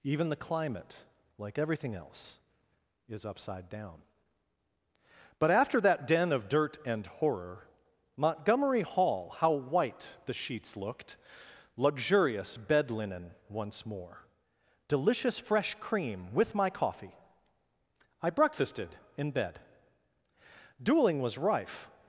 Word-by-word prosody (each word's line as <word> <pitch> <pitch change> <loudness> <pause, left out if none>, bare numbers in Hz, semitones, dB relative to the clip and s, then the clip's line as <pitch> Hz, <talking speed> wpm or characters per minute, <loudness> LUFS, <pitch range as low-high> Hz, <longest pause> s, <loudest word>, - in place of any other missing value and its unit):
Even 150 +4 0
the 150 - -1
climate, 160 -5 -5 0.4
like 105 +3 -11
everything 150 -6 -2
else, 80 -7 -14 0.7
is - - -11
upside 90 -1 -10
down. 100 -7 -13 1.4
But 155 +2 +5
after 270 +5 +6
that 170 -8 +4
den 165 +2 +4
of 125 -8 0
dirt 150 0 +1
and 115 -4 -3
horror, 90 - -3 0.5
Montgomery 225 - +3
Hall, 185 0 0
how 160 -1 +5
white 150 +4 -1 0.2
the - - -4
sheets - - -7
looked, - - -9 0.6
luxurious 140 - +2
bed 150 +5 +2
linen 95 -6 -6 0.2
once 110 +1 -7
more, 90 -5 -12 0.6
delicious 220 - +2
fresh 215 -1 +1
cream 115 - -4
with 225 - +3
my 195 -2 +2
coffee! 205 +2 -4 1.1
I - - +2
breakfasted 305 +1 +1 0.2
in 145 0 -3
bed. 135 - -3 1.2
Dueling 235 - +4
was 120 -4 -2
rife - - -1
145 Hz, 115 wpm, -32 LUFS, -, 1.4 s, after